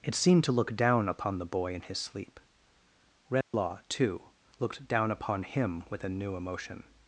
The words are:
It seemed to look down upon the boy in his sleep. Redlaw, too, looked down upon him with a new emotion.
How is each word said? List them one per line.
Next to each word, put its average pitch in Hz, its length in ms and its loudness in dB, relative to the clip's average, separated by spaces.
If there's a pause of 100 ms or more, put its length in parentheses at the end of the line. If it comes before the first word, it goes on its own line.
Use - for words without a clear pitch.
It - 120 -4
seemed 180 300 8
to 139 60 2
look 120 240 2
down 120 320 4
upon 95 300 -2
the 90 80 -4
boy 90 300 -4
in 87 60 -8
his - 180 -10
sleep. - 400 -10 (880)
Redlaw, 101 580 0
too, - 360 0 (360)
looked 131 280 -6
down 110 240 2
upon 101 320 -2
him 92 500 -2
with 104 140 -8
a 98 40 -4
new 95 280 -4
emotion. 90 480 -8 (240)